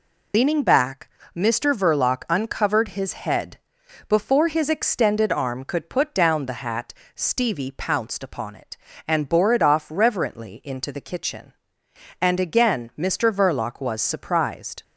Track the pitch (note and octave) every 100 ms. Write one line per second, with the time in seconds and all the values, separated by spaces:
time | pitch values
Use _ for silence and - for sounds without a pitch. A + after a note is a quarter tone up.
0 | _ _ _ A3 C4+ D#4 G3 C#3+ B2+ C3+
1 | - _ - - G#3 A3 D4 A3+ F#3 D3
2 | B2+ B2+ - F3 A3 - G3+ G#3+ A3 G3+
3 | G3 - E3 C3 F2 - _ _ _ -
4 | - G#3+ - C4+ E4 D#4+ C#4+ D#4 - -
5 | G#3+ G#3 A3 D#3 B2+ B2 C3+ E3+ - B3+
6 | D4 - E3+ D#3 B2+ A2+ B2 A2+ - -
7 | - - - - B3 D3+ C3+ - - D3
8 | A2 - C3 - G#2+ G2 - - - -
9 | - D#3 C#3 E3+ G3+ A#3+ D#3 D3+ - D#3+
10 | A#3 G#3 C#3 - A2 G#2 - C3 C#3+ C3+
11 | - F3 - A2 - _ _ _ _ _
12 | - - F3+ F3+ F3+ A3+ A#3 C3 A#2 -
13 | F3+ - A3+ G3 F#3+ C3+ A#2 - C3 A2
14 | - D#3+ - F3 C3 - G#2 - _